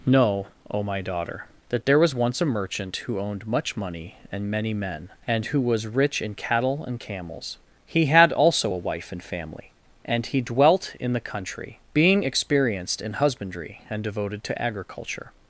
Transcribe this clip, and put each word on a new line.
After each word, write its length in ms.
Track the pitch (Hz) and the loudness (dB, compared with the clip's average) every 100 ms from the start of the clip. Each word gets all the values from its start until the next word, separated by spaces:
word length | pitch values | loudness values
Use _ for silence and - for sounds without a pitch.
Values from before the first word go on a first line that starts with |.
Know, 440 | - 131 113 98 98 _ - | 4 4 4 0 -6 _ -6
O 100 | 104 | -4
my 180 | 101 98 | -2 -4
daughter, 460 | 95 87 87 82 - - _ | -2 -4 -4 -8 -14 -20 _
that 160 | 120 | -2
there 140 | - 143 | 4 4
was 160 | 165 | 4
once 260 | 127 120 - | 4 0 2
a 60 | 165 | 0
merchant 500 | 110 95 - 95 - - | 0 -2 -6 -6 -6 -4
who 140 | 101 | -4
owned 260 | 101 104 107 | -4 -6 -2
much 300 | 127 - - | -2 -2 -6
money 400 | 95 85 85 - - | -6 -6 -12 -16 -10
and 180 | 101 101 | -6 -2
many 220 | 107 110 | -2 -2
men, 380 | 107 98 78 85 - - | -2 -4 -6 -12 -12 -2
and 160 | 113 110 | -2 0
who 140 | 147 | 0
was 260 | 120 113 110 | 2 0 0
rich 360 | 120 139 - | 0 0 0
in 140 | 107 104 | -6 -8
cattle 500 | - 117 127 147 139 | 0 0 2 -2 -6
and 100 | 120 | -8
camels; 600 | - 95 87 82 - - _ _ _ | -6 -8 -8 -10 -12 -16 _ _ _
he 200 | 165 151 | 0 6
had 260 | 160 165 | 8 8
also 420 | - 147 - 110 | 6 4 4 0
a 60 | 92 | -2
wife 340 | 85 82 - | -2 -6 -6
and 120 | 90 | -10
family 480 | - 87 80 - - _ _ _ - | -6 -8 -6 -12 -16 _ _ _ -2
and 180 | 117 113 | -2 0
he 120 | 135 | -2
dwelt 540 | 117 120 143 185 - - | 0 6 6 6 0 -6
in 100 | 123 | -2
the 80 | 123 | -2
country, 600 | - 104 92 - - - _ | -4 -8 -8 -10 -12 -14 _
being 320 | 151 170 202 | 4 4 4
experienced 800 | 139 - - 143 131 98 90 - | 2 -2 2 2 2 0 -4 -6
in 120 | 110 | -6
husbandry 720 | 107 143 127 98 87 82 - - | 2 0 2 -8 -8 -10 -14 -8
and 140 | 107 | -4
devoted 400 | 107 104 101 104 | -4 -4 -4 -4
to 180 | - - | -6 -4
agriculture. 720 | 117 104 - - - - - _ | -4 -4 -10 -12 -10 -10 -12 _